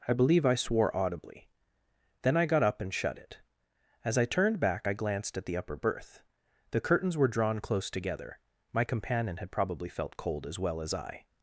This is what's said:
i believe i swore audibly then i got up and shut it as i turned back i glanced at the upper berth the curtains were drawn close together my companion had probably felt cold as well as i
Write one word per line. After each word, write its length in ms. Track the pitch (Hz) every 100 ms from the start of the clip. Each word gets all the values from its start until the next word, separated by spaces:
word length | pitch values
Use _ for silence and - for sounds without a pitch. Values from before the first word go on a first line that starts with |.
| -
i 60 |
believe 320 | 123 131 170
i 100 | 139
swore 400 | 123 - 113 104
audibly 520 | 95 92 87 - - - _ _ _ _ _ _ _
then 120 | 165
i 120 | 165 165
got 160 | 156
up 180 | 107 -
and 120 | 98
shut 260 | - 80 -
it 200 | - - _ _ _ _ _ _
as 140 | 117 113
i 80 |
turned 340 | 120 - 208 220
back 280 | 101 92
i 80 | 101
glanced 440 | 101 107 101 - 95
at 80 |
the 120 | - 87
upper 180 | -
berth 480 | 73 110 - - - _ _ _ _ _
the 100 | 117
curtains 360 | - - 180 160
were 100 | 131
drawn 320 | 113 110 110
close 320 | - 101 -
together 480 | 95 90 78 65 - _ _ _
my 140 | 117
companion 520 | 117 113 - 120 113 85
had 140 | 101
probably 380 | - 95 80 87
felt 260 | - 76
cold 320 | - - 76 69
as 100 | 85
well 240 | 92 82
as 120 | 80
i 320 | 92 - - _ _